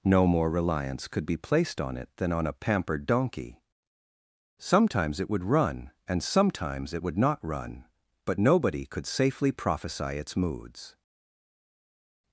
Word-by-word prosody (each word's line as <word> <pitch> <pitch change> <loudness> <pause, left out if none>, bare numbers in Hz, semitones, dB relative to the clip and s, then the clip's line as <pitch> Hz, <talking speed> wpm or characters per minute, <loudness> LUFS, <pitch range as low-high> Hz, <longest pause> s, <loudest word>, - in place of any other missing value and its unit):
No 95 -1 +6
more 85 -2 +3
reliance 80 -6 -2
could - - -4
be 85 +1 -2
placed 155 - 0
on 65 -1 -4
it 65 0 -10
than 90 -2 -1
on 85 -1 0
a 75 - -3
pampered 75 -2 -1
donkey. 120 - -1 1.0
Sometimes 180 - +3
it 95 - -3
would 105 -4 -1
run, 80 - +1 0.2
and 90 -2 -1
sometimes 80 - +1
it - - -5
would - - -5
not - - +3
run, 65 -6 -7 0.4
but - - -2
nobody 70 -2 +3
could - - -8
safely 135 +1 +1
prophesy 70 0 -3
its 75 - -7
moods. 80 -10 -5
80 Hz, 145 wpm, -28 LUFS, 70-100 Hz, 1.0 s, No